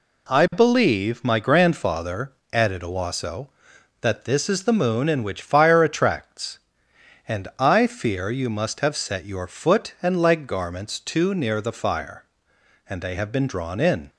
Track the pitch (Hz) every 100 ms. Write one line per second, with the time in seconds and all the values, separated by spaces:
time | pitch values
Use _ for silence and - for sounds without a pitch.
0 | _ _ - 131 175 175 240 247 208 101
1 | 101 117 123 110 117 156 180 156 95 82
2 | 85 92 139 _ _ 117 110 92 85 92
3 | 87 - 90 87 143 _ _ - _ _
4 | 117 104 - 143 - 190 214 220 123 113
5 | 151 143 104 92 - 143 160 165 156 -
6 | 120 78 _ - - - _ _ _ _
7 | - _ - 107 95 - 135 196 240 -
8 | 123 92 95 131 127 104 107 - 151 147
9 | - 95 98 95 90 - 156 214 - -
10 | 180 180 165 165 131 95 87 90 104 -
11 | - 160 185 190 117 107 110 - 104 80
12 | 73 - _ _ _ _ _ _ _ 92
13 | 92 90 104 131 135 92 82 95 170 107
14 | 73